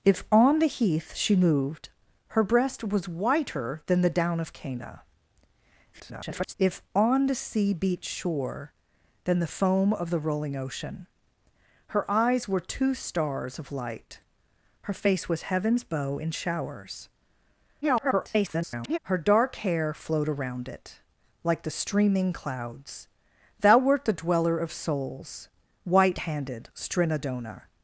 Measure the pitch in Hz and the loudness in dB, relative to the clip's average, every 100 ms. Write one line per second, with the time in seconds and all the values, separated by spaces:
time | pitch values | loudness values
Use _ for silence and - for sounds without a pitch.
0 | 196 185 - 214 247 311 311 - 220 160 | 4 2 4 6 6 6 2 2 2 2
1 | - - - 196 175 143 135 156 - _ | -2 -6 2 4 6 4 0 -6 -18 _
2 | _ _ _ 220 202 240 262 - 208 202 | _ _ _ 0 2 2 2 -4 -4 -2
3 | 175 165 208 311 285 151 117 156 - 180 | -4 -2 0 0 0 -4 -4 -6 0 4
4 | 180 175 170 170 160 - 139 123 120 - | 4 2 0 -2 -4 -8 -8 -8 -8 -14
5 | _ _ _ _ _ _ _ _ _ - | _ _ _ _ _ _ _ _ _ -20
6 | - - - - 185 - 190 - _ 196 | -14 -12 -10 -6 -6 0 0 0 _ 0
7 | 226 262 277 262 - 220 202 175 185 180 | 2 2 2 -2 -2 0 0 0 0 -2
8 | - - 180 156 127 123 143 _ _ _ | -6 -6 -4 -2 -4 -6 -14 _ _ _
9 | _ _ - 180 170 - 185 190 196 - | _ _ 0 0 0 0 2 4 2 0
10 | 170 165 156 151 147 135 131 - 143 - | -2 -2 0 -2 -4 -6 -6 -8 -10 -12
11 | 180 _ _ _ _ _ _ _ _ - | -16 _ _ _ _ _ _ _ _ -4
12 | - 208 233 254 226 190 - - 269 262 | 0 0 2 0 0 -4 -2 -4 -2 -2
13 | - 175 151 135 127 - 147 139 120 113 | -4 -2 -2 -4 -6 -10 -8 -6 -6 -8
14 | _ - _ _ _ _ _ _ - 190 | _ -20 _ _ _ _ _ _ -8 0
15 | 202 190 - 160 - 185 208 240 - 151 | 0 0 -2 -4 -2 -2 0 0 0 -4
16 | 139 143 156 - 180 170 139 123 95 - | -2 -4 -4 -4 -4 -4 -6 -10 -14 -16
17 | - _ _ _ _ _ _ _ 294 240 | -18 _ _ _ _ _ _ _ 0 2
18 | 269 196 - 214 196 165 170 120 120 330 | 2 0 2 0 0 -2 -4 -6 -4 -4
19 | - 180 160 208 254 - 208 165 156 151 | -2 0 4 4 4 -2 -2 0 -2 -4
20 | - 156 147 143 127 123 123 - - - | -2 -2 0 -2 -4 -6 -8 -12 -16 -20
21 | _ _ _ _ 170 165 160 - - 202 | _ _ _ _ 0 0 -2 -6 -2 2
22 | 208 190 185 170 147 127 120 120 - - | 4 4 0 -2 -6 -6 -6 -10 -16 -18
23 | - _ _ _ _ _ 202 240 262 277 | -20 _ _ _ _ _ 6 8 6 2
24 | - 185 165 170 165 165 160 - - 143 | 2 -2 0 2 2 0 -2 -4 -2 -2
25 | 135 135 - - - _ _ _ 180 185 | -2 -8 -14 -16 -18 _ _ _ 2 4
26 | 190 175 - 151 139 117 - - - 180 | 4 2 -4 -4 -6 -8 -12 -14 -4 0
27 | 170 156 139 127 113 98 - _ | 0 0 -2 -6 -8 -12 -18 _